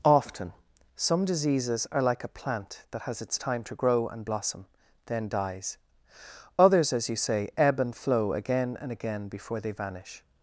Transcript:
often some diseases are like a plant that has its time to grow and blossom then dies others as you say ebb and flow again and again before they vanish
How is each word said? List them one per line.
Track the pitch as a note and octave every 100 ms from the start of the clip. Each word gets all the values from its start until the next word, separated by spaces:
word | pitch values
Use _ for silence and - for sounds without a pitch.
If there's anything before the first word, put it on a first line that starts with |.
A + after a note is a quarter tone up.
often | D3+ D3 - - F2+ - _ _ _
some | - - E3+
diseases | F#3+ E3+ D3 C3+ B2 A#2 -
are | C#3
like | B2+ A#2+
a | A#2+
plant | - - A2+ G2 - -
that | A2+
has | - A2+
its | G#2+ -
time | - A#2+
to | A2+
grow | G#2+ B2+ A#2+ A#2
and | A#2
blossom | G#2+ G#2+ - F#2 F#2+ _ _ _ -
then | A#2 G#2+
dies | G#2+ F#2+ F#2+ - - _ _ _ - - - - -
others | F#3 F3+ D3+
as | A#2+ A2+
you |
say | A2+ - G#2+ G#2 -
ebb | C#3+ C3+
and | B2
flow | - - A#2+ G#2
again | D#2+ G2+ B2+ B2 B2
and | -
again | A#2 A2+ G#2 G2+
before | G2+ - A2+
they | G#2+
vanish | G2+ G2 F#2 - - _ _